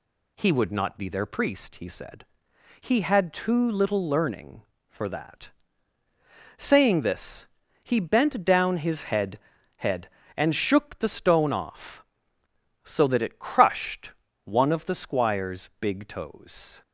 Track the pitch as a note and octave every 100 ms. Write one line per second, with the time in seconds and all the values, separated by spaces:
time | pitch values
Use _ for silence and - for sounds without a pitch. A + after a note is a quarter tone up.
0 | _ _ _ - G3+ C3+ G2 G2+ G2 -
1 | F#2+ F#2+ G#2 - A3+ F#2+ - - F2 -
2 | - - - _ _ _ _ - - B3
3 | D#3+ G3+ F3 - - A#3+ A#3+ G3+ G3 G3+
4 | E3+ C#3+ D#3 F2 C#2 A2+ _ _ _ -
5 | G2+ F2 C2+ - - _ _ _ _ _
6 | _ _ _ - - - - C#4+ C4+ F3
7 | A2 F#2 - - - _ _ _ - A#3
8 | E3 A3 D4 A#3 F3 F3+ F#3 F3+ D#3+ D#3+
9 | - G#2+ G2+ G2+ _ _ _ _ G#2+ F#2
10 | F2 _ _ - D#3 D3 - D4 - -
11 | A3+ - - E3 D3+ A2 D#2 - - -
12 | _ _ _ _ _ _ _ _ - -
13 | C#3 B2+ A2 _ - - A#2 - - -
14 | - _ _ _ - G#2+ C#3 D#3+ - F3+
15 | - C3 A2+ G2+ F#2 F#2 - _ G#2+ G2
16 | G2+ G2+ D2+ - - - - - _